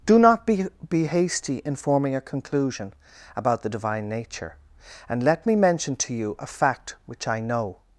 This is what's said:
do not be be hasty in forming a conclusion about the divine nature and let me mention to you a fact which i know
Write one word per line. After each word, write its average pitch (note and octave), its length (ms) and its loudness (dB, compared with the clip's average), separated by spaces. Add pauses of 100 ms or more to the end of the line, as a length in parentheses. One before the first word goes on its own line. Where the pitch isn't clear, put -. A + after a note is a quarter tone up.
do A3 100 8
not A#3 300 6
be F#3+ 180 0 (240)
be E3 160 0
hasty E3+ 520 -2
in C#3+ 180 -6
forming C#3 400 0
a C3 60 -4
conclusion C3 760 -4 (400)
about A2+ 260 0
the A2+ 80 -6
divine G#2+ 400 -4
nature A2 480 -8 (540)
and A#2+ 120 -2
let D#3 240 2
me A3 120 2
mention E3+ 400 2
to - 160 -4
you G#2+ 260 -4
a C3+ 60 -12
fact - 580 -2
which - 240 -10
i A2+ 140 -2
know A2+ 400 -4 (160)